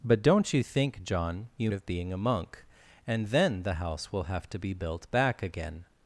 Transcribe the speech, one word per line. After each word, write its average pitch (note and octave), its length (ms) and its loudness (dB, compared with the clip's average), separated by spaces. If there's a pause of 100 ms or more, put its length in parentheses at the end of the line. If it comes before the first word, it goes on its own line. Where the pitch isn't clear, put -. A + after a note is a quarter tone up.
'But A#2 200 4
don't F3 300 6
you C#3 100 4
think, C3+ 400 -2
John, F2+ 540 -2
you A2 140 0
of G2 140 -4
being F2+ 260 -4
a F#2 60 -4
monk, G#2+ 480 -2 (400)
and A2+ 220 -2
then B2+ 340 2
the F#2 120 0
house D#2+ 380 -4
will F#2+ 120 -2
have F2+ 260 -4
to G#2 80 -8
be F#2+ 160 -4
built F2 380 -6
back B2+ 300 0
again?' E2 420 -8 (220)